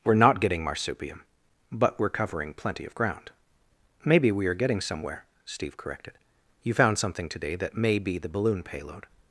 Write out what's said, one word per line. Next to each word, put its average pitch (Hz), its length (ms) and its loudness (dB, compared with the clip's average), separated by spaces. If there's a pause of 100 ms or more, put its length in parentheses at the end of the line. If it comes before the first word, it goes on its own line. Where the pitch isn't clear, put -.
"We're 113 120 6
not 117 240 8
getting 87 260 0
marsupium, 73 540 -6 (520)
but 120 280 2
we're 104 100 2
covering 80 460 -4
plenty - 300 -8
of - 100 -14
ground." 104 340 -4 (760)
"Maybe 151 280 6
we 98 160 0
are 90 80 0
getting 110 260 0
somewhere," 76 440 -8 (200)
Steve - 320 -10
corrected. - 400 -12 (460)
"You 120 100 -2
found 110 240 4
something 90 320 -4
today 80 280 -6
that 95 200 -6
may 110 220 2
be 92 180 -2
the 82 120 -8
balloon 101 340 0
payload. 71 420 -12 (240)